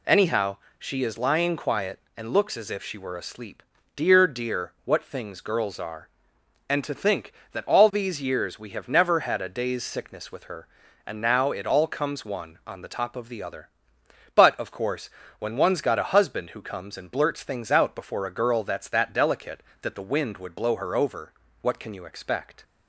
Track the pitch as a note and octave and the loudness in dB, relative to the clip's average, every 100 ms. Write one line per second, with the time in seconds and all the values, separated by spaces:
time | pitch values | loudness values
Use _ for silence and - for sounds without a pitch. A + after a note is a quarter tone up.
0 | - F3+ F3 A#2 G2 G2+ _ _ - C3+ | 4 4 4 2 0 -6 _ _ -6 -2
1 | A#2+ A2+ B2 D#3+ F3 E3 - A2 F#2+ - | -2 0 0 2 0 -2 0 0 -2 -8
2 | _ - A2+ E3+ G3+ A#2+ G#2 G2+ - G#2 | _ -12 0 0 0 -8 -8 -8 -8 -10
3 | F#2 F2+ - - A#2 - _ _ _ - | -8 -8 -10 -12 -14 -14 _ _ _ -2
4 | F3 F#3 F3+ B2 A#2 F#2+ F2+ _ - D#3 | 6 8 6 0 -2 -2 -4 _ 0 0
5 | - C3 G#2+ F#2 - A2+ G#2 F#2 E2+ D#2+ | 0 -8 -6 -10 -4 -2 -2 -4 -8 -8
6 | - _ _ _ _ _ - C#3+ - C#3 | -16 _ _ _ _ _ -4 -4 -2 -2
7 | G3+ E3 - - - A2+ - E3 G#3+ G3+ | 0 0 -4 -20 -10 -10 4 6 8 6
8 | F#3+ D3 C3+ B2+ G2 F2 G#2+ G#2+ F#2+ D3+ | -2 -4 -2 0 -2 -6 -10 -10 2 2
9 | F3 E3 B2 G#2 F#2+ G2 B2+ B2+ - D3+ | 4 2 0 -4 -4 -4 -2 -2 -4 -8
10 | - F2+ - F#2 - E2 - _ - _ | -8 -14 -12 -14 -12 -14 -14 _ -20 _
11 | - G#2+ A#2 B2+ C#3 G2+ G#2 C3+ D#3 - | -12 -2 2 2 2 -2 2 2 2 -2
12 | C#3+ C#3+ G#2+ G2 E2 E2 - F#2+ F2 - | -4 -4 -6 -6 -8 -14 -14 -12 -10 -6
13 | A#2+ B2+ A#2 A#2 F2+ E2 - _ _ _ | -6 -6 -10 -10 -8 -10 -18 _ _ _
14 | _ - - - F3 - A#2 - A2 F2+ | _ -20 2 8 8 8 -10 -4 -4 -4
15 | - - - _ G#2+ A#2+ F3 F3+ C3 A2 | -10 -20 -20 _ -6 2 2 4 2 0
16 | - G3 E3+ G#2 E2+ G#2+ - G2 G2 G2 | 4 4 4 -2 -8 -12 -10 -10 -10 -14
17 | F#2 C3 D#3 - - B2+ A2+ D3+ C3+ - | -8 0 0 0 -8 -8 2 2 2 -2
18 | - G#2 F#2+ F#2 A#2+ A#2 G#2 G2 - A2+ | -6 -4 -4 0 0 2 0 -6 -2 -2
19 | G#2 A2+ D#3 C#3 - D2+ - _ A2+ - | 0 2 2 0 -6 -14 -16 _ -8 -8
20 | G2 C#3+ C3+ F2+ F#2 E2+ A#2 G#2+ F#2 G#2+ | -2 -2 -2 -6 -12 -4 -2 0 -2 0
21 | C#3+ F2 D2+ _ _ _ A#2+ - A#2 G2 | -2 -4 -16 _ _ _ -4 -4 -10 -12
22 | E2+ - - G#2+ - - - _ | -14 -12 -4 -4 -4 -20 -20 _